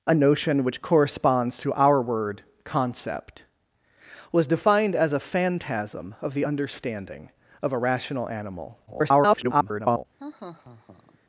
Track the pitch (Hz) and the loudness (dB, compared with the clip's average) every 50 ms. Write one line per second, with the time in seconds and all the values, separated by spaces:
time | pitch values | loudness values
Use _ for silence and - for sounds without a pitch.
0 | _ - 160 160 139 143 147 - - 165 143 139 127 127 123 - - - 175 156 | _ 2 4 6 6 6 4 4 2 0 0 2 0 0 -4 -4 -2 2 4 4
1 | 143 139 - - - 143 131 127 120 120 - - - 143 - 143 139 143 143 139 | 4 2 0 0 2 2 2 2 0 -2 -6 -6 -6 -4 2 4 4 6 6 4
2 | 120 120 117 110 107 104 101 101 _ _ _ _ _ - - 147 127 123 117 - | 2 0 -2 -2 -2 -4 -6 -8 _ _ _ _ _ -4 -2 -2 -2 -2 -4 -8
3 | - 110 78 - _ - _ - - _ _ _ _ _ _ _ _ _ _ _ | -8 -8 -8 -8 _ -14 _ -20 -20 _ _ _ _ _ _ _ _ _ _ _
4 | - - - - - - - 170 160 131 165 - - 214 208 208 214 208 175 151 | -20 -20 -20 -20 -14 0 0 0 2 2 0 2 4 2 4 4 2 0 0 0
5 | 160 151 143 139 - - - 180 180 180 180 170 - - 123 107 104 104 - 90 | 0 0 0 -4 -4 -4 -2 0 0 0 -2 -4 -6 -4 -4 -4 -4 -6 -10 -12
6 | 80 92 110 _ - 151 131 143 147 147 147 139 143 131 - - - 131 110 104 | -12 -12 -12 _ -8 -6 -4 -2 -2 -2 -2 -4 -4 -6 -8 -8 -8 -6 -6 -6
7 | 95 85 76 71 80 87 _ _ _ _ _ _ - 135 131 120 120 127 127 120 | -10 -12 -14 -16 -18 -20 _ _ _ _ _ _ -6 -4 -2 0 0 0 0 -2
8 | - - 143 127 117 - 113 107 104 101 95 85 76 - - _ _ - - - | -4 -6 -6 -6 -6 -6 -6 -8 -8 -8 -10 -10 -12 -14 -16 _ _ -18 -4 -4
9 | 151 139 139 143 143 - 113 - - 123 131 147 143 104 107 104 107 120 120 - | 2 4 6 6 6 4 2 2 0 0 0 0 0 2 0 0 2 2 0 0
10 | - _ _ _ 277 302 294 _ 214 175 160 - _ 123 120 110 _ - 90 82 | -4 _ _ _ -16 -16 -14 _ -14 -14 -14 -16 _ -20 -20 -20 _ -20 -20 _
11 | _ _ _ _ _ | _ _ _ _ _